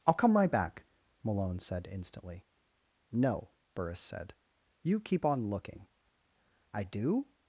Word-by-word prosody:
"I'll 165 - +9
come 225 +5 +7
right 195 -4 +7
back," - - 0 0.4
Malone 100 -4 -1
said 90 -1 -3
instantly. 90 -1 -9 0.7
"No," 125 +2 +2 0.2
Burris 85 -1 -4
said. - - -1 0.5
"You 200 +7 +2
keep 185 -6 0
on 125 -8 +2
looking." 100 -2 -7 0.8
"I 105 0 -3
do?" 140 - 0
105 Hz, 130 wpm, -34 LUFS, -, 0.8 s, I'll